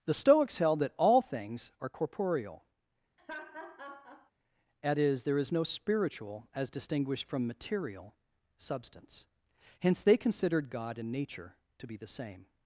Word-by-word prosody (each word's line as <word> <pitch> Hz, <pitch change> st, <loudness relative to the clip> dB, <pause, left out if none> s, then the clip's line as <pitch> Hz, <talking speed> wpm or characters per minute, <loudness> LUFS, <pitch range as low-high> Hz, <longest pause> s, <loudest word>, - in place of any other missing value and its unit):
The 155 Hz, -, +1 dB
Stoics 280 Hz, -, +6 dB
held 155 Hz, -3 st, +3 dB
that 145 Hz, -2 st, -1 dB
all 250 Hz, +3 st, +7 dB
things 120 Hz, -, -9 dB
are 130 Hz, -, -7 dB
corporeal; 175 Hz, +5 st, -4 dB, 2.2 s
that 145 Hz, 0 st, 0 dB
is 140 Hz, -3 st, +2 dB
there 145 Hz, -1 st, +1 dB
is 140 Hz, -, -1 dB
no 165 Hz, -1 st, +1 dB
spiritual, 160 Hz, -, -3 dB
as 135 Hz, -2 st, -4 dB
distinguished 140 Hz, -2 st, -3 dB
from 130 Hz, -4 st, -3 dB
material, 115 Hz, -, -7 dB, 0.4 s
substance. -, -, -10 dB, 0.5 s
Hence 180 Hz, -1 st, +2 dB
they 210 Hz, +1 st, +8 dB
considered 180 Hz, -, 0 dB
God 115 Hz, -2 st, -7 dB
and 115 Hz, 0 st, -7 dB
nature 105 Hz, -9 st, -7 dB, 0.2 s
to -, -, -13 dB
be 110 Hz, -3 st, -11 dB
the 110 Hz, -, -15 dB
same. 100 Hz, -6 st, -10 dB
140 Hz, 135 wpm, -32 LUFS, 115-165 Hz, 2.2 s, they